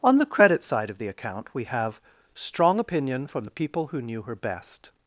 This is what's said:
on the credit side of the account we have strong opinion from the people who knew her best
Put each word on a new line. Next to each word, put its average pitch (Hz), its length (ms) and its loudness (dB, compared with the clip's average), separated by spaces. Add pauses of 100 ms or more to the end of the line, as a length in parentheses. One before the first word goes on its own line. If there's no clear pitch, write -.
on 262 140 6
the 294 80 4
credit 196 380 6
side 107 260 -2
of 98 80 -12
the 107 100 -8
account 98 460 -8
we 123 120 -6
have 113 340 -4 (340)
strong 180 460 2
opinion 139 480 -2
from 123 180 -6
the 104 80 -12
people 160 380 -4
who 151 120 -6
knew 113 220 -8
her 110 140 -10
best - 540 -8 (160)